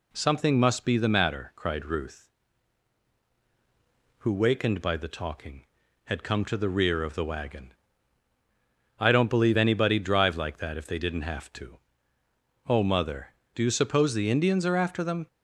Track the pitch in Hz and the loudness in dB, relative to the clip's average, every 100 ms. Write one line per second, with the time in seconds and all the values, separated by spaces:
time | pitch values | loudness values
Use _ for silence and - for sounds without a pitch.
0 | _ - 151 151 156 131 123 120 - 120 | _ -2 0 2 2 4 4 2 0 0
1 | 110 107 85 69 - - 87 76 73 80 | 2 2 2 -2 -14 -8 -4 -4 -4 -4
2 | 65 - _ _ _ _ _ _ _ _ | -4 -16 _ _ _ _ _ _ _ _
3 | _ _ _ _ _ _ _ _ _ _ | _ _ _ _ _ _ _ _ _ _
4 | _ _ 117 98 113 131 120 95 87 82 | _ _ -4 2 2 2 0 -2 -2 -4
5 | 80 - 85 76 78 67 _ _ _ _ | -6 -8 -8 -8 -14 -18 _ _ _ _
6 | - 95 - 104 101 110 101 95 90 82 | -6 -6 -2 -2 -2 -2 -2 2 2 0
7 | 80 78 80 78 73 71 64 _ _ _ | -4 -4 -6 -6 -10 -14 -20 _ _ _
8 | _ _ _ _ _ _ _ _ _ _ | _ _ _ _ _ _ _ _ _ _
9 | 110 120 117 120 117 110 110 104 107 107 | 2 4 4 4 4 4 2 4 2 2
10 | 92 98 95 82 76 - 82 78 - 85 | 2 2 2 0 -6 -6 -8 -8 -8 -4
11 | 87 82 78 76 - - 65 - _ _ | -4 -4 -6 -8 -12 -16 -16 -18 _ _
12 | _ _ _ _ _ _ - 117 98 92 | _ _ _ _ _ _ 0 2 4 2
13 | 78 69 - _ _ - 117 - 135 147 | 0 -6 -14 _ _ -2 -2 0 0 2
14 | 151 113 104 131 180 190 175 180 180 180 | 2 0 0 2 2 0 0 0 -2 -4
15 | 170 170 160 _ | -6 -6 -10 _